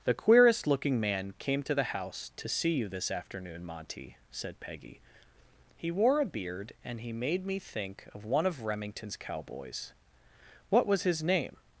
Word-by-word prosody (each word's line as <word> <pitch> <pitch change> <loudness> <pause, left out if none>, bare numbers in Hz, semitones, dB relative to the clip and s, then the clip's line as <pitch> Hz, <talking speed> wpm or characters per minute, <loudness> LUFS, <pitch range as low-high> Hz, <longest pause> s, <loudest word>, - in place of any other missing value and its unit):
"The - - +2
queerest 235 +1 +8
looking 140 -3 +2
man 100 -2 -1
came 140 0 -1
to 145 +1 -1
the 140 - +3
house 95 -6 -5
to - - -7
see 165 - +2
you 125 -10 -1
this 95 0 -3
afternoon, 90 -2 -7
Monty," 80 -2 -10
said - - -7
Peggy. - - -12 0.8
"He 170 - -3
wore 235 +11 +4
a 295 - +3
beard 100 - -7
and 120 -2 -7
he 120 -1 -7
made 150 +11 -1
me 195 0 -2
think 100 - -8
of 105 +1 -12
one 145 +10 +2
of 165 -9 -3
Remington's 105 -1 -5
cowboys." - - -8 0.8
"What - - +5
was 200 -2 +3
his 175 -4 +1
name?" 175 -1 +1
120 Hz, 175 wpm, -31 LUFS, -, 0.8 s, queerest